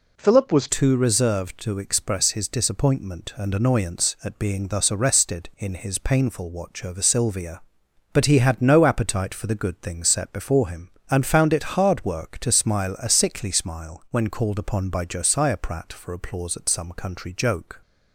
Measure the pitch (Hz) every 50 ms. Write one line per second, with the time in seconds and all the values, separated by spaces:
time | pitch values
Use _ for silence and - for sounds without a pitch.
0 | _ _ _ _ - 208 226 262 262 - 165 143 - - - - 143 135 131 123
1 | 123 123 104 - 127 117 104 98 92 92 - - - 113 101 98 98 - - -
2 | - - 104 90 - - - 110 101 - - 123 - - 113 - - 135 135 -
3 | - 95 90 - - - - - 101 98 95 98 117 131 127 113 95 85 87 -
4 | - - - _ - 101 - _ 107 101 98 95 98 92 107 98 - - 110 95
5 | 117 135 - - - - 95 85 - - - _ 104 98 92 87 - 104 95 -
6 | _ - 135 131 135 123 - - 90 82 87 87 82 - _ - - 92 87 98
7 | 95 - - 120 120 113 95 95 87 82 87 - - _ _ _ _ _ _ _
8 | _ _ _ 147 135 139 147 131 123 131 123 - 123 127 147 165 165 139 113 -
9 | 110 - - 95 92 - - - - 101 113 104 - 95 85 _ - - 85 85
10 | 85 - - - 92 - - 101 - - 135 139 120 82 87 82 87 - - _
11 | _ - 139 135 135 - - 156 160 156 156 147 - - - 190 190 196 175 -
12 | - 98 85 80 80 - - - - 123 - - - 113 107 101 95 95 95 -
13 | - 113 - - - 175 - - - 98 - - - 92 80 82 80 78 82 -
14 | - - - 120 113 101 - - 117 104 101 104 98 - - 98 95 92 87 90
15 | 87 85 - 90 85 - - 139 151 143 107 - - - 85 80 - _ - -
16 | - - 90 87 - - - 90 87 87 - - - - - - 85 87 87 -
17 | - 95 90 - - 92 90 - - 123 101 82 - _ - - _ _ _ _
18 | _ _